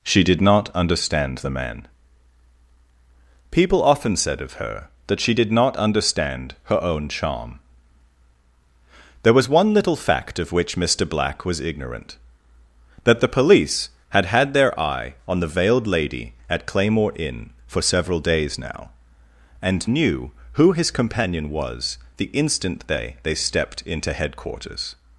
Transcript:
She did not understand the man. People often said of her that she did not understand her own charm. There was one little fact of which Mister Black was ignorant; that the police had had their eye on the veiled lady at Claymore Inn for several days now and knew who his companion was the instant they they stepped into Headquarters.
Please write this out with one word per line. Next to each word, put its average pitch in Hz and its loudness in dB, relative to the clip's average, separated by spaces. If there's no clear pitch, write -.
She - 4
did 87 4
not 101 4
understand 80 0
the 69 -6
man. 62 -8
People 180 4
often 131 4
said 71 -4
of 67 -10
her 53 -10
that 101 0
she - 0
did 113 2
not 120 2
understand 78 -2
her 98 0
own 76 -2
charm. 60 -6
There 113 8
was 123 6
one 185 4
little 190 4
fact - -2
of 85 -4
which 87 0
Mister 87 0
Black 71 -4
was 87 -4
ignorant; 67 -10
that 117 4
the - 2
police 135 2
had 98 2
had 131 0
their 135 2
eye 67 -4
on 90 0
the 85 0
veiled 98 2
lady 76 -2
at 87 -4
Claymore 107 0
Inn 62 -10
for - -2
several 87 0
days 78 0
now - -12
and 92 0
knew 104 0
who 165 6
his 165 -2
companion 92 -2
was 64 -6
the - -4
instant 139 -2
they 64 -4
they 78 -2
stepped - -4
into 80 -6
Headquarters. - -8